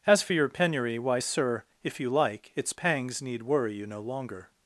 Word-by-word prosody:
As 205 0 +9
for 195 - -1
your 150 -5 +4
penury, 135 -7 +1
why, 125 0 +1
sir, 120 -2 0 0.2
if - - -5
you 130 -5 -2
like, 135 -7 +1
its - - -1
pangs 135 -9 0
need 120 -3 -6
worry 125 -5 +1
you 105 0 -8
no 105 0 -9
longer." 120 -6 -8
125 Hz, 205 wpm, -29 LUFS, 115-145 Hz, 0.2 s, As